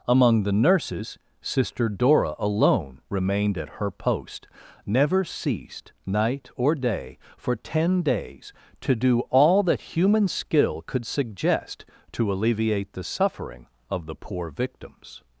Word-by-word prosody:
Among 120 -3 +5
the 100 - -1
nurses 115 - +2 0.2
Sister 125 -3 -1
Dora 125 - +3
alone 100 -10 +1
remained 100 +1 0
at - - -8
her 100 - -1
post, 90 - -4 0.4
never 145 - +3
ceased - - -6
night 110 +7 -1
or 140 +6 +2
day 120 - -3 0.2
for 125 - -2
ten 165 +9 0
days 150 - -3 0.3
to 130 - +2
do 120 0 +3
all 160 +10 +6
that 180 - +1
human 200 +4 +2
skill 155 -3 0
could 125 -3 -4
suggest 115 -8 -2 0.3
to 110 -4 -1
alleviate 105 -1 0
the 95 - -7
suffering - - -3 0.2
of 90 -4 -4
the 80 0 -8
poor 90 -5 -7
victims. 125 - -8
115 Hz, 130 wpm, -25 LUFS, 100-140 Hz, 0.4 s, all